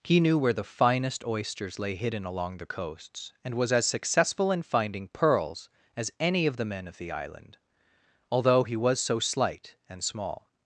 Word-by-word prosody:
He 175 Hz, 0 st, +6 dB
knew 160 Hz, -1 st, +5 dB
where 130 Hz, -5 st, +3 dB
the 105 Hz, -, -4 dB
finest 125 Hz, +5 st, +2 dB
oysters 105 Hz, -4 st, -5 dB
lay 100 Hz, -2 st, -3 dB
hidden 110 Hz, -1 st, -4 dB
along 90 Hz, 0 st, -5 dB
the 85 Hz, -, -12 dB
coasts -, -, -9 dB
and 125 Hz, -, -6 dB
was 125 Hz, +1 st, 0 dB
as 120 Hz, -2 st, +5 dB
successful 190 Hz, +4 st, +2 dB
in 180 Hz, -3 st, 0 dB
finding 105 Hz, -8 st, -1 dB
pearls -, -, +1 dB, 0.3 s
as 115 Hz, -3 st, -4 dB
any 170 Hz, +1 st, +2 dB
of 145 Hz, -5 st, 0 dB
the 120 Hz, -, -2 dB
men 95 Hz, -3 st, -7 dB
of 85 Hz, 0 st, -16 dB
the 85 Hz, -1 st, -9 dB
island, -, -, -10 dB, 0.7 s
although 125 Hz, +1 st, +5 dB
he 115 Hz, -1 st, -5 dB
was 125 Hz, +3 st, +2 dB
so 115 Hz, -2 st, +1 dB
slight -, -, -1 dB
and 90 Hz, -1 st, -13 dB
small. -, -, -4 dB
120 Hz, 185 wpm, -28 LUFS, 100-130 Hz, 0.7 s, He